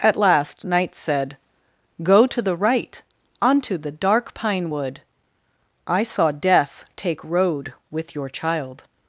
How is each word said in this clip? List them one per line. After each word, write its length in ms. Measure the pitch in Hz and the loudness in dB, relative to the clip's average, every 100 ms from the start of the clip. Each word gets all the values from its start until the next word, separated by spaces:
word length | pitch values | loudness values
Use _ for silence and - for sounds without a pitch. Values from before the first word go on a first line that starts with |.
At 120 | - | 2
last 500 | 202 202 156 143 - | 4 4 4 0 -10
Night 320 | 180 180 180 | -2 0 -2
said," 420 | - - 143 139 - _ _ _ _ _ - | -6 -2 -2 -2 -8 _ _ _ _ _ -6
Go 220 | 165 196 254 | 4 6 6
to 140 | - | 2
the 140 | 196 | -2
right, 480 | 170 208 254 - - _ _ _ _ | 0 0 0 -4 -16 _ _ _ _
onto 360 | 233 277 - 175 | 2 2 0 -4
the 140 | 147 | -6
dark 440 | 156 196 220 233 | -4 0 0 -2
pine 360 | - 220 190 170 | -6 -4 -2 -2
wood. 340 | 147 135 139 _ _ _ _ _ _ _ _ - | -4 -6 -8 _ _ _ _ _ _ _ _ -4
I 160 | 185 | -2
saw 300 | 220 - 165 | -2 0 0
Death 520 | 147 185 180 143 - - - | 0 2 4 2 -8 -18 -8
take 260 | 185 156 | -6 -6
road 500 | 156 175 185 147 131 - _ | -2 0 0 -2 -8 -18 _
with 240 | 160 160 | -8 -8
your 140 | 147 135 | -8 -8
child." 560 | - 160 165 131 127 _ _ | -6 -4 -4 -6 -14 _ _